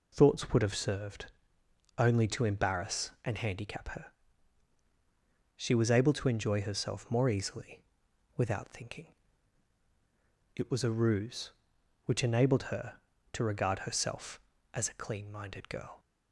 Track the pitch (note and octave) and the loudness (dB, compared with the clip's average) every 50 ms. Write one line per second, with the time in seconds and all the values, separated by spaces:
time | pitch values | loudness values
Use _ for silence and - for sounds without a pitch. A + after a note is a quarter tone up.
0 | _ _ - - D3 C#3+ - - - - - B2 A2 G2 - - - - G2 G2 | _ _ 6 8 8 8 8 4 -4 2 2 4 4 2 0 -2 -4 -4 -4 -4
1 | G#2 G2+ - - - - _ _ _ _ _ _ _ _ _ _ _ _ _ - | -6 -10 -12 -14 -18 -18 _ _ _ _ _ _ _ _ _ _ _ _ _ 2
2 | A#2+ A#2 A#2+ A#2 A2+ G#2 - - B2 G#2+ G2+ G2 G2+ F#2+ F#2+ F2+ F2 - - - | 4 4 6 4 4 2 2 0 0 0 2 2 0 0 0 -2 -4 -6 -6 -6
3 | - - - _ - B2+ G#2+ - - A2 F#2 G2 G#2 - - - - - - - | -6 -8 -12 _ -6 -6 -6 -4 -4 -4 -4 -6 -8 -10 -10 -10 -10 -10 -12 -12
4 | - - _ _ _ _ _ _ _ _ _ _ _ _ _ _ _ _ _ _ | -14 -18 _ _ _ _ _ _ _ _ _ _ _ _ _ _ _ _ _ _
5 | _ _ _ _ _ _ _ _ _ _ _ - - - B2+ A2+ A2+ A2 A#2+ A#2+ | _ _ _ _ _ _ _ _ _ _ _ -12 0 2 4 4 4 6 6 6
6 | C3 D3+ C#3+ - - C#3 A#2 A2 - A2 G#2 G#2 G2 A2 G2+ - - G#2+ G2+ G2 | 6 4 2 2 0 0 0 0 0 0 0 0 -2 -4 -4 -4 -4 -6 -8 -8
7 | - - A#2+ A#2 C3 C3 G#2 G2 F#2+ - - - - - - - _ _ _ _ | -6 -2 0 2 2 2 0 0 -2 -6 -10 -12 -16 -16 -20 -20 _ _ _ _
8 | _ _ _ _ _ _ _ - B2 - G#2 F#2+ - - - - A#2 A#2+ - - | _ _ _ _ _ _ _ -2 -2 -2 -2 -6 -6 -12 -16 -16 -14 -12 -14 -14
9 | D#3+ - _ _ _ _ _ _ _ _ _ _ _ _ _ _ _ _ _ _ | -14 -18 _ _ _ _ _ _ _ _ _ _ _ _ _ _ _ _ _ _
10 | _ _ _ _ _ _ _ _ _ _ _ - - - C#3 A#2 - A#2 A2+ A2+ | _ _ _ _ _ _ _ _ _ _ _ -6 -4 -2 -2 -2 0 0 2 4
11 | A#2 A#2 A2 F#2+ G#2 A#2+ - - - - _ _ _ _ _ _ _ _ _ _ | 4 4 4 2 0 -6 -10 -12 -12 -14 _ _ _ _ _ _ _ _ _ _
12 | _ - B2 - - A#2+ A#2 A#2 C3+ C3+ C3+ B2+ - - A2 A2 A2 A2 - - | _ -2 0 0 2 2 4 4 6 6 4 2 2 -2 -6 -6 -8 -10 -14 -18
13 | _ _ _ _ _ _ - - A#2+ G#2+ G2+ F#2+ G2+ F#2 F#2+ - - - - - | _ _ _ _ _ _ -4 -2 -2 -2 0 0 0 0 0 -2 -4 -4 -4 -2
14 | - - - - - - - - _ _ _ _ _ _ - C3 A2+ - - - | -2 -2 -4 -8 -12 -16 -16 -16 _ _ _ _ _ _ -6 -6 -6 -6 -6 -10
15 | - - A2+ G2 G2+ G#2 G#2 G#2 G2+ G2 F#2+ F#2+ - _ - A2+ A2 - - - | -8 -6 -6 -6 -6 -10 -12 -12 -10 -10 -12 -14 -12 _ -10 -10 -10 -12 -18 -20
16 | _ _ _ _ _ _ | _ _ _ _ _ _